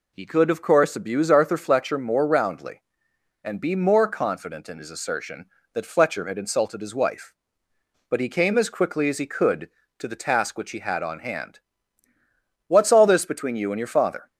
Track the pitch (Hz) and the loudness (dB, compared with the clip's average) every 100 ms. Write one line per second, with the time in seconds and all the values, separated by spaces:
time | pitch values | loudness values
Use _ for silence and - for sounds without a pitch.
0 | _ - 92 160 160 160 - 147 151 - | _ -18 -2 2 2 0 4 4 4 -2
1 | 107 123 160 147 156 165 - 131 - 143 | -4 -2 4 4 4 -2 0 0 0 -6
2 | 120 123 147 151 104 85 65 - _ _ | -2 -2 2 0 0 -6 -14 -16 _ _
3 | _ _ _ _ - 101 147 190 185 214 | _ _ _ _ -10 -6 -4 0 4 4
4 | 214 - 117 92 90 80 76 80 76 80 | 2 -2 -4 -4 -10 -14 -14 -16 -14 -12
5 | - 78 - 71 85 _ _ 117 - - | -8 -8 -8 -16 -18 _ _ -10 -2 2
6 | 160 104 90 98 101 123 107 104 104 120 | 2 0 -8 -8 -4 -4 -4 -6 -10 -2
7 | 107 52 - _ _ _ _ _ _ _ | -2 -2 -20 _ _ _ _ _ _ _
8 | _ 123 127 - 180 226 214 - 180 156 | _ -4 -2 0 0 0 -2 -2 -2 0
9 | 147 139 139 - 127 82 82 _ _ _ | -2 -2 -8 0 0 0 -8 _ _ _
10 | 123 113 - 123 101 - 101 107 101 87 | -12 -8 -2 0 0 -8 -10 -10 -6 -4
11 | 82 80 123 85 53 _ _ _ _ _ | -6 -8 -10 -10 -12 _ _ _ _ _
12 | _ _ _ _ _ _ _ 185 208 226 | _ _ _ _ _ _ _ 4 8 6
13 | 208 180 - - 135 117 101 104 120 151 | 8 4 2 -6 -4 -4 -4 -4 -2 0
14 | 107 69 - | 0 -4 -16